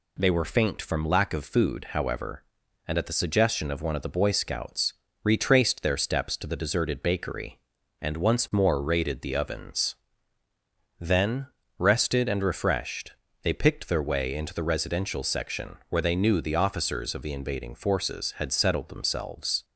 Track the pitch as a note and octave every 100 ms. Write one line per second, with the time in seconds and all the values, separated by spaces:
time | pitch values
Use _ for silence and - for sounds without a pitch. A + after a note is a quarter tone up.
0 | _ - F#2+ E2+ D#2+ - A2 - - D#2+
1 | D#2 F#2 G2+ D#2 C#2+ B2 F2+ A1 - D#2
2 | C2 A#1 A1 - _ _ _ _ - E2
3 | - - E2+ G2+ A2 - D2 C#2+ D#2+ D2+
4 | D2+ F2+ G2+ G2 - A#1+ - - - -
5 | _ _ G#2+ A2 - C3 A#2+ - D#2 C#2
6 | - C#2+ - - D2+ D#2 D#2 F2+ D#2 C2+
7 | F2+ F2+ - G#1+ G#1+ - _ _ _ _
8 | D2+ D#2 F#2+ A#2+ - G#2 F#2+ C#2+ C#2+ E2+
9 | D2+ C2+ C#2+ C2+ C#2+ A1 G1+ - - -
10 | _ _ _ _ _ _ _ _ _ _
11 | E2+ F2+ G2+ B2+ C3+ _ _ _ F#2 A2+
12 | - B2 A#2 G2+ F#2+ - G2 C2 A1+ -
13 | - - _ _ E2+ E2 D3+ - - E2
14 | C#2+ C#2 C2 C#2+ D#2 - D#2+ D#2+ C#2+ F2
15 | G2 D2+ C2 B1+ - - A1 - _ E2+
16 | E2 F2 G#2+ F#2 D2+ D#2+ G2 - - B1
17 | A1+ C#2+ D2 C#2 C2+ C2+ A#1+ - G2+ F#2+
18 | - - - - C#2 - G2 D#2+ - -
19 | - B1 G1+ G1+ - - _